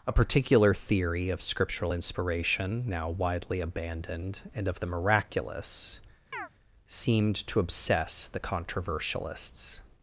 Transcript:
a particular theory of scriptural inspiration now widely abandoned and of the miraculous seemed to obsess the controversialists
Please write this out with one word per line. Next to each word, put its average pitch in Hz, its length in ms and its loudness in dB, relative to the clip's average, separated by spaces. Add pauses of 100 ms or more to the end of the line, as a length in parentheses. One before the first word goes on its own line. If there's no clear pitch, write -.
a 120 60 -6
particular 117 600 6
theory 90 560 0
of 87 140 -2
scriptural - 500 0
inspiration 90 960 -2
now 85 220 -4
widely 90 500 -2
abandoned 85 960 -8
and 104 100 -4
of 90 140 -4
the - 60 -4
miraculous - 1120 0 (840)
seemed 107 500 2 (120)
to - 120 0
obsess - 680 4
the - 100 -8
controversialists - 1400 -4 (220)